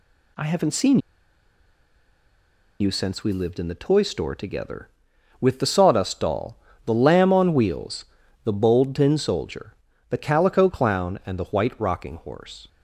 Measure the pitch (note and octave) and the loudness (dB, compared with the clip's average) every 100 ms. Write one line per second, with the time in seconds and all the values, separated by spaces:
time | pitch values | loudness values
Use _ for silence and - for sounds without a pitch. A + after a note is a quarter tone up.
0 | _ _ _ - D3+ F3 D#3 - C4+ A#3+ | _ _ _ -8 -4 -2 -2 0 4 4
1 | - _ _ _ _ _ _ _ _ _ | 2 _ _ _ _ _ _ _ _ _
2 | _ _ _ _ _ _ _ _ G2+ - | _ _ _ _ _ _ _ _ -2 -2
3 | F#2+ F#2+ A2 F#2+ F2 F2 E2+ F2 - G3 | -6 -4 -4 -4 -4 -6 -8 -8 0 0
4 | G3+ - D2+ - G2 C2 - G1+ - _ | 0 -4 -6 -8 -8 -10 -10 -14 -16 _
5 | _ _ _ _ B2+ B2 - - F#3+ A2+ | _ _ _ _ -2 0 -2 4 6 4
6 | F#2 - F2+ B1+ - - _ _ - A2+ | -2 -4 -4 -4 -8 -16 _ _ -2 2
7 | C#3 F3 F#3+ F#3+ F#3 D3+ G#2 C2 - - | 4 6 4 4 2 2 0 -2 -10 -14
8 | - _ _ _ - G2+ A2+ A#2+ C3+ C3 | -18 _ _ _ -6 0 4 4 2 2
9 | C#3+ D3+ - F2 B1+ - - _ _ _ | 0 2 -2 -4 -6 -14 -18 _ _ _
10 | _ B2+ - D3+ F#3 - F#3+ - A#2 F#2+ | _ -8 0 2 2 2 2 2 0 0
11 | F2+ G2 - F2+ F2+ G2 A#2+ - G2+ F2 | -4 -8 -8 -8 -4 -2 -2 -2 -4 -4
12 | C#2+ E2 - A#1+ - - - _ | -8 -14 -14 -16 -18 -20 -20 _